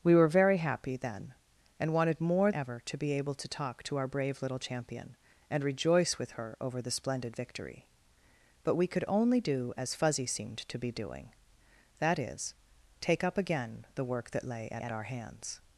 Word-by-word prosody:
We 170 Hz, 0 st, +9 dB
were 165 Hz, -1 st, +10 dB
very 190 Hz, +4 st, +7 dB
happy, 150 Hz, -6 st, -2 dB
then, 130 Hz, +2 st, -8 dB, 0.4 s
and 155 Hz, +1 st, 0 dB
wanted 165 Hz, -1 st, +4 dB
more 180 Hz, +5 st, +5 dB
ever 125 Hz, -6 st, -4 dB
to 155 Hz, -, -5 dB
be 145 Hz, 0 st, -1 dB
able 140 Hz, 0 st, -1 dB
to -, -, -8 dB
talk 135 Hz, -5 st, -5 dB
to 145 Hz, -, -3 dB
our 135 Hz, -1 st, 0 dB
brave 135 Hz, 0 st, -2 dB
little 130 Hz, -1 st, -3 dB
champion 120 Hz, 0 st, -8 dB, 0.3 s
and 150 Hz, -2 st, 0 dB
rejoice 165 Hz, +5 st, +4 dB
with 120 Hz, -, -6 dB
her 115 Hz, -1 st, -8 dB
over 125 Hz, -2 st, -3 dB
the 125 Hz, -, -7 dB
splendid 125 Hz, -2 st, -2 dB
victory. 125 Hz, +1 st, -9 dB, 0.8 s
But -, -, +3 dB
we 175 Hz, -, +4 dB
could 180 Hz, 0 st, -1 dB
only 235 Hz, +5 st, +5 dB
do 130 Hz, -, -1 dB
as 130 Hz, 0 st, -2 dB
Fuzzy 145 Hz, -5 st, +2 dB
seemed 110 Hz, 0 st, -3 dB
to 125 Hz, -, -7 dB
be 120 Hz, 0 st, -4 dB
doing. 70 Hz, -, -9 dB, 0.7 s
That -, -, +3 dB
is, -, -, -4 dB, 0.5 s
take 170 Hz, +1 st, +3 dB
up 180 Hz, +2 st, +1 dB
again 130 Hz, -, -2 dB
the 135 Hz, -, -2 dB
work 125 Hz, -1 st, -4 dB
that -, -, -3 dB
lay 115 Hz, -3 st, -7 dB
at 115 Hz, -1 st, -6 dB
at 120 Hz, 0 st, -5 dB
our 110 Hz, -1 st, -5 dB
hands. 115 Hz, -1 st, -8 dB
135 Hz, 195 wpm, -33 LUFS, 120-160 Hz, 0.8 s, were